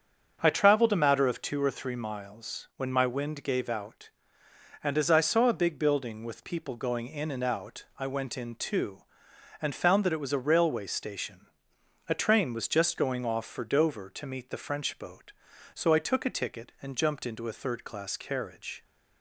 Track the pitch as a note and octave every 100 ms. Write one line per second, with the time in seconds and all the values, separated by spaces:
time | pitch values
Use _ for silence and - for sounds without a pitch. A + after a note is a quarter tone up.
0 | _ _ _ _ D#3+ - G3+ G#3 A3+ F#3+
1 | D3 C#3 C3 B2 - C#3+ C#3 B2+ C3 B2
2 | A2 G#2+ G2+ G#2+ - - - _ C3 C3
3 | B2+ B2+ C#3+ D3 C3 B2+ A#2+ A2 G#2 _
4 | - _ _ _ _ - - - D3 C#3
5 | D3 D#3+ D#3 A3+ B3 E3+ F3 C#3 D3+ C#3+
6 | B2 A2 A#2 A2 - E3+ - A#2+ B2+ A#2+
7 | A#2+ D3+ D#3 B2+ B2+ G#2+ G2+ - - -
8 | C3+ C#3 B2+ - A#2+ A#2 - G3+ A2+ F#2+
9 | _ _ _ - - - D3 - F3 G3+
10 | F#3 D#3 C#3 C3+ C3 E3 E3+ A#2+ G2+ -
11 | G#2+ G2+ - F2+ _ _ _ _ _ _
12 | - D#3+ - A3 D3 A#2 - D#3+ E3+ -
13 | C3+ B2 B2 A2+ - - A#2 C#3+ D#3+ A#2
14 | F#2+ - C#3 C3 - B2 - D3 C#3 -
15 | F#2 F2+ - _ _ - - - E3 D#3
16 | - B3+ B3 - A#2 - A#2+ _ C#3 C3
17 | D#3 D3 B2 A2+ A#2 - C3+ A#2+ - G#2
18 | G2 - - C3+ G2 - - - _ _
19 | _ _